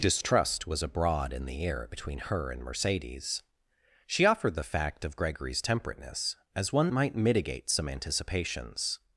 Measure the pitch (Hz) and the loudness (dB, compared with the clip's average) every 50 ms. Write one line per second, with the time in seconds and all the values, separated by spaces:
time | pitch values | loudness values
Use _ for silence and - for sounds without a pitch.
0 | - 98 - - - - 127 110 78 - - - - 87 82 78 80 69 - 85 | 4 4 2 2 2 4 4 4 4 4 -2 -4 -2 -4 -2 -2 -2 -2 0 2
1 | 85 85 80 73 67 67 64 65 67 65 65 69 85 87 71 60 57 - - - | 4 4 4 2 0 -2 -2 -4 -4 -6 -4 -2 -2 0 -2 -2 -6 -8 -10 -8
2 | - - 71 67 - - 110 87 73 64 62 62 62 64 65 - - 98 98 90 | -6 -6 -6 -6 -4 -2 -2 -2 -2 -2 -6 -6 -8 -8 -4 -2 0 0 0 0
3 | 62 60 64 67 - - - - _ _ _ _ _ _ _ _ _ _ _ _ | -2 -6 -10 -10 -8 -8 -8 -8 _ _ _ _ _ _ _ _ _ _ _ _
4 | _ - - - 175 208 226 - - 107 80 80 73 - - 80 76 76 - - | _ -4 2 4 6 6 6 4 2 0 0 0 -4 -2 0 0 0 0 -2 -4
5 | - 76 - - 87 80 76 - 69 65 62 - - - 113 117 - - - - | -6 -6 -2 0 -2 -2 -2 -4 -6 -4 -4 -4 0 0 0 0 0 -4 -8 -8
6 | - 62 - - - - - _ _ _ _ - 98 - - 143 156 175 127 131 | -12 -10 -8 -4 -4 -4 -4 _ _ _ _ -2 -2 2 2 2 4 4 4 2
7 | 143 139 - 113 107 117 120 104 80 - 64 - _ - - - 78 71 67 67 | 2 2 2 4 4 6 6 4 2 0 -6 -6 _ 0 0 0 0 -2 -4 -6
8 | - 78 71 - - - - 90 82 - - 71 60 57 - - - - - - | -4 -2 -2 -2 -2 -2 -2 -2 -2 -2 -4 -6 -8 -10 -8 -4 -4 -4 -4 -6
9 | _ _ _ | _ _ _